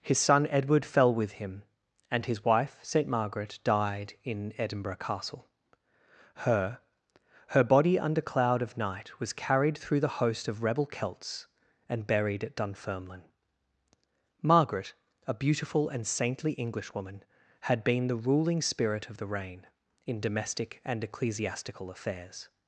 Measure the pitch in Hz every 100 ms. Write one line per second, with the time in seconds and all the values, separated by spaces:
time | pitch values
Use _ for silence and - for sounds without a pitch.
0 | - 135 - 143 147 139 135 151 135 147
1 | 127 113 104 - 101 98 - _ _ _
2 | _ 123 117 110 117 110 143 - - 156
3 | 139 120 107 104 107 - - 104 104 101
4 | 101 - 131 104 104 - 113 104 98 90
5 | - 98 - - - _ _ _ _ _
6 | _ _ - - 127 107 95 123 _ _
7 | _ - _ _ - 139 117 135 165 180
8 | 156 160 - 135 123 123 117 - 104 92
9 | - - 113 - - 135 147 - - 143
10 | 143 - 120 113 - 107 113 127 143 -
11 | 101 - - - - _ _ _ - 120
12 | 107 107 104 101 110 - 104 98 - 95
13 | 92 92 - _ _ _ _ _ _ _
14 | _ _ _ _ 151 165 151 98 - -
15 | _ _ - 113 139 147 147 156 151 131
16 | 110 - 123 127 156 139 117 107 - 104
17 | 98 101 _ _ _ _ - 120 123 123
18 | 123 117 120 143 160 170 - - 113 107
19 | - 101 101 101 95 90 - _ _ _
20 | - 110 110 104 107 - 113 - - 117
21 | 107 - 120 107 101 - - - 92 92
22 | 113 92 90 - - _